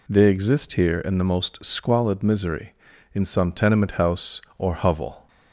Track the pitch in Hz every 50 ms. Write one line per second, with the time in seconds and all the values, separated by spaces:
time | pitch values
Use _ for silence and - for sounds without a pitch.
0 | _ - 104 101 104 101 95 95 98 110 135 151 - - - - 90 82 82 87
1 | - 92 98 92 90 92 90 90 92 - - - - - - - - 123 120 120
2 | 120 107 98 98 107 104 107 98 98 85 80 - 104 - _ _ _ - - -
3 | _ _ _ 98 95 - - 104 90 87 - - 110 104 110 107 101 95 - -
4 | 87 85 87 - - - - - - _ _ - - 92 85 - - 92 82 78
5 | 67 - - - _ _ _ _ _ _